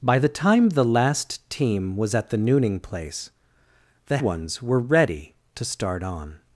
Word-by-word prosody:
By 125 0 +4
the 150 +3 +3
time 210 +10 +4
the 140 -9 +2
last 135 +5 +1
team 100 -9 -2
was 110 +2 -1
at 110 -2 -2
the 115 - 0
nooning 110 -4 +2
place, 85 -5 -9 0.8
the 140 - 0
ones 80 -4 -3
were 125 +1 +1
ready 120 - +2 0.2
to - - -7
start 95 -7 -4
on. 80 -4 -9
115 Hz, 165 wpm, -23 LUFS, 95-140 Hz, 0.8 s, By